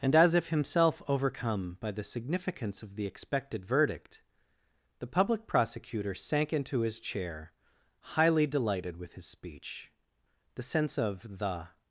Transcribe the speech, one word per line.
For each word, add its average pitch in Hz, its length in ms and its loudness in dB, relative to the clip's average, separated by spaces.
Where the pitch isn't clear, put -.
And 135 140 2
as 165 180 8
if 170 160 2
himself 160 580 2
overcome 117 720 0
by 110 120 -2
the 101 120 -4
significance 123 800 -4
of 98 140 -14
the 104 100 -2
expected 104 600 -4
verdict, 120 580 0
the - 80 -8
public 196 400 0
prosecutor 110 720 0
sank 151 360 0
into 139 280 0
his 113 200 0
chair, 82 520 -6
highly 160 480 2
delighted 101 500 0
with 87 160 -10
his 90 140 -10
speech. - 640 -12
The 123 80 -6
sense 151 340 0
of 101 400 -2
the 92 340 -4